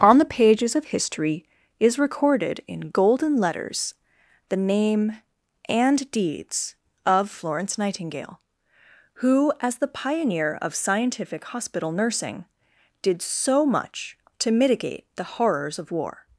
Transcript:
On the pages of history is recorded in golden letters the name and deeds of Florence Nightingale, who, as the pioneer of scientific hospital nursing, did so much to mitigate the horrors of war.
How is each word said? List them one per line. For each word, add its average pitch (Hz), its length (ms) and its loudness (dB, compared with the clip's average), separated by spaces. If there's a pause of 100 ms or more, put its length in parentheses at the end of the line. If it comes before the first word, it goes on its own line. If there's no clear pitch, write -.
On 214 160 8
the 311 80 6
pages 226 500 4
of 302 100 -2
history 156 600 -4 (340)
is 233 200 4
recorded 285 680 0
in 165 220 -10
golden 254 480 2
letters - 600 -2 (520)
the 196 80 -2
name 214 640 0 (500)
and 262 420 2
deeds - 680 -4 (300)
of 190 240 2
Florence 170 480 -6
Nightingale, 175 600 -6 (760)
who, 269 440 4
as 247 200 -4
the 277 80 0
pioneer 247 760 -2
of 165 120 -6
scientific 208 720 -4
hospital 170 480 -6
nursing, 180 540 -4 (560)
did 185 200 0
so 277 440 0
much - 500 -4 (220)
to 226 140 0
mitigate 226 540 0 (120)
the - 180 -10
horrors 151 420 0
of 160 140 -10
war. 147 280 -6 (180)